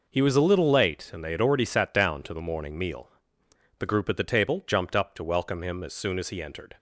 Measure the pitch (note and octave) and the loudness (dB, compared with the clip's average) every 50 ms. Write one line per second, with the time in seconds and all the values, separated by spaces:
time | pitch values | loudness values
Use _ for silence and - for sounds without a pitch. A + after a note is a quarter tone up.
0 | _ _ _ C3+ C#3 C#3+ B2+ C#3+ D3 F#3 G3+ F#3 E3+ D3 C#3 C3+ A2 E2+ D2+ - | _ _ _ 2 4 4 6 4 6 6 6 4 6 4 6 6 4 2 0 -6
1 | - - - E2 E2 D#2+ E2 E2 A2+ C3+ C#3+ C3+ A#2 - - A#2 G2 - - G2+ | -14 -14 -12 -10 -6 -6 -2 0 2 2 2 2 0 0 2 0 0 2 2 2
2 | G2+ F2 D2+ C#2+ C#2+ - E2+ D#2+ E2 E2 E2 D#2+ D2 D2 D2+ E2+ F#2 F2 C#2+ B1 | 2 2 0 -4 -8 -10 -10 -6 -4 -4 -4 -4 -6 -8 -6 -6 -6 -6 -6 -8
3 | A#1+ _ _ _ _ _ _ _ _ _ _ _ _ _ _ _ - F#2 G#2+ G#2+ | -12 _ _ _ _ _ _ _ _ _ _ _ _ _ _ _ -4 0 0 0
4 | G2 - F#2 - G2 - - A2+ G2+ - D3+ G3 - - - G2 F#2 F2 - G#2 | 0 0 -2 -2 -2 0 2 2 2 2 0 -4 -2 -2 0 0 0 0 -2 -2
5 | F#2+ - _ - E2 E2 E2+ F2 F2 - F#2+ E2+ E2+ F2+ F2 F2+ F2+ D#2 - - | -2 -2 _ -10 -4 -2 -2 -2 -2 -2 -8 -6 -6 -6 -6 -6 -8 -10 -10 -6
6 | - G2+ F#2 F#2 F2+ - G#2 F2+ D#2 D2 C#2 - D2+ - - _ | -4 -4 -4 -4 -6 -6 -8 -10 -10 -10 -12 -16 -18 -18 -20 _